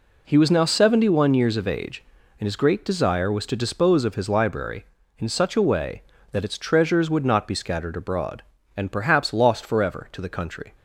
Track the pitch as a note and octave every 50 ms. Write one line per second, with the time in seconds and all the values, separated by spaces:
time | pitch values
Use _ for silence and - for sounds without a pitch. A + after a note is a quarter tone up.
0 | _ _ _ _ _ - D3 D3 D#3 D3+ E3+ E3 E3 D#3+ - - G3+ G#3+ A#3+ A3+
1 | A3+ G#3+ E3+ D3+ D3 C#3+ C3+ B2+ A#2+ A#2 G#2+ A2 F#2+ G2 D#2 - G1+ - - -
2 | _ - - _ _ _ _ _ A2 G2+ G2+ - C#3 D3 F#3+ G#3 - - F#3+ F3
3 | C#3 F#2+ F2 F2+ F2+ G2+ G#2 G#2 - - - A2 A#2+ A2+ - - E3+ F#3 F3+ D3+
4 | A#2+ A2 - A2+ F#2 G#2 G2+ G#2+ A2+ G#2 - C#2 B1 A1+ A1+ - - _ _ _
5 | _ _ _ _ A2 A2+ - - F3 F#3+ - A3+ G#3 D3+ G#2+ E2 C#2+ B1+ - -
6 | _ _ _ _ _ _ - G2+ F#2+ G#2 - - - - D#3+ D#3+ E3 D#3+ F3 E3+
7 | E3 D#3+ D#3 D#3 C3+ B2+ A2+ G#2 - - G2+ - - - F2+ E2 D#2+ E2+ E2 F2
8 | - - F#2 F2 C#2+ - - - - _ _ _ _ _ _ G#2 G2 G2 - G#2
9 | G#2+ D3+ D#3+ D3 C#3 - - G#2+ B2 A#2+ A2+ - - - A#2 A2 G2+ F2+ - -
10 | - - - - F#2 F#2 - - F2 E2 - - - - _ _